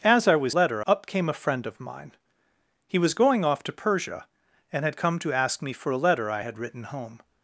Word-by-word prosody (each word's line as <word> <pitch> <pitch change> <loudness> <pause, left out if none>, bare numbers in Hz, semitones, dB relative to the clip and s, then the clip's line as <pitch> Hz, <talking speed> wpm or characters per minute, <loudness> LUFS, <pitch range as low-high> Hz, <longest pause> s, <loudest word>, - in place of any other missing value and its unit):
As 230 0 +6
I 185 - +8
was 140 -1 -1
letter, 160 -10 +2
up 205 0 +2
came 185 -5 -2
a - - -1
friend 135 -5 -3
of - - -10
mine; - - -14 0.7
he 185 - 0
was 170 -2 +3
going 235 - +4
off 145 -1 +1
to - - -6
Persia, 200 -4 -3 0.5
and 145 +1 -3
had 155 - -1
come 170 0 -1
to 155 -3 -3
ask 130 +2 0
me 135 -3 -6
for 140 +3 -5
a 130 - -1
letter 130 -9 +2
I 105 -1 -3
had 115 0 -9
written 120 0 -10
home. 115 -2 -11
150 Hz, 235 wpm, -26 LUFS, 125-180 Hz, 0.7 s, I